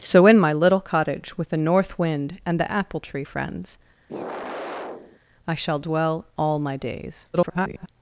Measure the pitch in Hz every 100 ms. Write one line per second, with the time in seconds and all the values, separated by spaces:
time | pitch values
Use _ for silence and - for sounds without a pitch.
0 | - 185 196 226 160 151 180 190 - 165
1 | 156 135 - - 165 160 156 185 190 -
2 | 165 151 143 185 - 170 170 208 190 160
3 | - 143 143 139 139 170 180 - _ _
4 | _ - - - - - - - - -
5 | - _ _ _ - 160 - 147 160 160
6 | 160 160 - - 156 151 143 135 120 -
7 | - - - 170 175 180 190 - - _